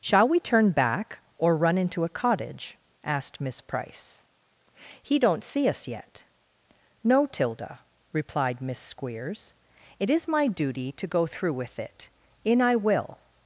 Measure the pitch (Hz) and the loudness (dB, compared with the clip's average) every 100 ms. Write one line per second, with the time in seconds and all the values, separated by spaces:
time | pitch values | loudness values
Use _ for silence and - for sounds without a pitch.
0 | - 196 240 339 - 226 214 147 123 127 | 6 6 6 4 4 4 6 4 2 0
1 | 220 - _ _ 170 160 165 180 180 180 | -6 -14 _ _ 2 4 2 2 0 -2
2 | 165 - 247 180 117 131 - - _ _ | -4 0 0 0 -4 -10 -16 -18 _ _
3 | - 143 - - 131 - - 120 - - | -4 -4 -4 -6 -6 -6 -6 -6 -6 -12
4 | - - _ _ _ _ _ _ - - | -12 -14 _ _ _ _ _ _ -20 -20
5 | - 277 240 156 - 277 262 - - 110 | -2 2 4 2 -2 0 0 0 -8 -10
6 | - - - _ _ _ _ _ _ _ | -12 -20 -20 _ _ _ _ _ _ _
7 | 220 262 294 - 123 113 104 - _ _ | 2 2 2 0 -2 -2 -12 -14 _ _
8 | _ 156 147 151 131 123 131 131 - - | _ -4 -2 -2 -2 -2 -6 -6 -8 -8
9 | 131 113 135 214 - _ _ _ - _ | -8 -6 -8 -10 -12 _ _ _ -20 _
10 | 202 320 - 302 285 180 143 131 127 - | 0 0 2 0 0 0 -2 -2 -6 -6
11 | 175 175 165 - 180 127 120 - 110 - | -2 0 0 -2 -4 -2 -6 -8 -10 -10
12 | - _ _ _ 214 240 247 240 208 175 | -16 _ _ _ 0 2 2 2 2 0
13 | - - _ _ | -2 -14 _ _